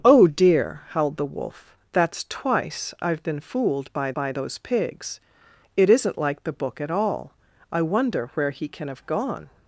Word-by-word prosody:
"Oh, 255 0 +11
dear!" 170 -1 +4
howled 150 -2 -1
the 145 0 -2
wolf. - - -10 0.2
"That's - - +2
twice - - -2
I've 165 -2 -1
been 155 -2 -4
fooled 145 - -2
by 135 -2 -2
by 140 -1 -2
those 135 0 -5
pigs! 245 -2 -3 0.6
It 195 0 +6
isn't 220 -6 +5
like 145 -1 -2
the 160 - -3
book 145 +1 -6
at 145 +2 -4
all. 205 +3 -1 0.4
I 170 0 +1
wonder 215 - 0
where 145 -2 0
he 145 +2 -7
can 145 -1 -9
have 135 - -12
gone?" - - -3
155 Hz, 175 wpm, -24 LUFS, 145-190 Hz, 0.6 s, Oh